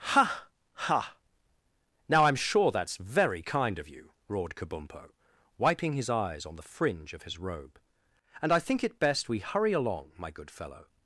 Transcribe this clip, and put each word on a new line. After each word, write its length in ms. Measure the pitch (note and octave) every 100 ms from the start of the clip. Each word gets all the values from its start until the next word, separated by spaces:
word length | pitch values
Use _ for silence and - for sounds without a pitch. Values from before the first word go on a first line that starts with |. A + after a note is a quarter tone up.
"Ha, 440 | - C4+ A3+ - - _ _
ha! 420 | - - C#3+ - - _ _ _ _ _ _ _ _ -
Now, 160 | D#3
I'm 100 | D3+
sure 360 | C3+ - G#3 F3+
that's 260 | G2 F2 -
very 440 | F#2+ D3 E3 F2
kind 380 | - C#3+ A#2+ E2
of 80 | D2
you," 240 | - - _ _
roared 280 | G#2 E2+
Kabumpo, 560 | - D#2+ D#2+ D2 D2 - _ _ _ _ -
wiping 360 | D#3 E3+ E3
his 160 | C#3 B2
eyes 360 | A#2 F#2+ D#2
on 120 | D2+ D#2
the 40 |
fringe 520 | - - D#3 E2+ D2+
of 100 | E2
his 160 | - E2
robe. 400 | F#2 E2 C2+ _ _ _ _ _ _ -
"And 100 | D#3+
I 80 | E3+
think 240 | - -
it 160 | D3+ -
best 300 | D3 C#3 -
we 100 | A2
hurry 320 | - G3 A3
along, 400 | F3+ A#2+ E2+ C#2+ -
my 140 | E2
good 200 | D#2 D2
fellow. 360 | - D2 C2+ - _